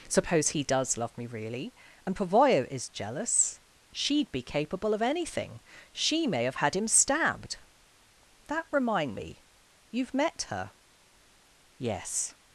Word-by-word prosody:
Suppose 175 -6 +3
he 155 -3 -2
does 130 -2 +1
love 115 0 -6
me 120 - -9
really, 120 - -9 0.3
and 190 0 -3
Pavoya 205 +8 +5
is - - -6
jealous? - - +1 0.3
She'd 290 0 +1
be 130 - -5
capable 180 - -2
of 215 - -3
anything. 300 +7 -3 0.3
She 315 -1 +2
may 120 - 0
have 130 +2 -2
had 145 +3 +1
him 205 +4 -1
stabbed! 275 +7 +5 0.9
That 325 +2 -3
remind 245 -9 0
me: - - -12 0.5
you've 250 +2 -4
met 295 +5 0
her?" - - -7 1.1
"Yes." - - -3
200 Hz, 135 wpm, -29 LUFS, -, 1.1 s, Pavoya